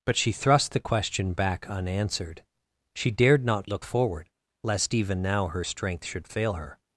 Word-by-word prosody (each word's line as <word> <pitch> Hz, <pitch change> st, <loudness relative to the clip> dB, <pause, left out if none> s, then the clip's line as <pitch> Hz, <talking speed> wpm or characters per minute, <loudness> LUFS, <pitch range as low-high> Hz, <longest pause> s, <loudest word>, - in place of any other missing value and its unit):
But 125 Hz, -, +1 dB
she 115 Hz, -, +4 dB
thrust 140 Hz, +6 st, +4 dB
the -, -, 0 dB
question 100 Hz, -4 st, -1 dB
back 95 Hz, +1 st, -2 dB
unanswered; 95 Hz, -2 st, -4 dB, 0.5 s
she 125 Hz, -, 0 dB
dared 125 Hz, +5 st, +6 dB
not 105 Hz, -4 st, 0 dB
look 100 Hz, -1 st, -5 dB
forward, 110 Hz, -9 st, -1 dB, 0.3 s
lest -, -, 0 dB
even 100 Hz, -5 st, 0 dB
now 95 Hz, 0 st, 0 dB
her 85 Hz, +1 st, -5 dB
strength 95 Hz, -1 st, -4 dB
should -, -, -7 dB
fail 110 Hz, 0 st, -1 dB
her. 80 Hz, -4 st, -11 dB
100 Hz, 170 wpm, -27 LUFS, 90-115 Hz, 0.5 s, dared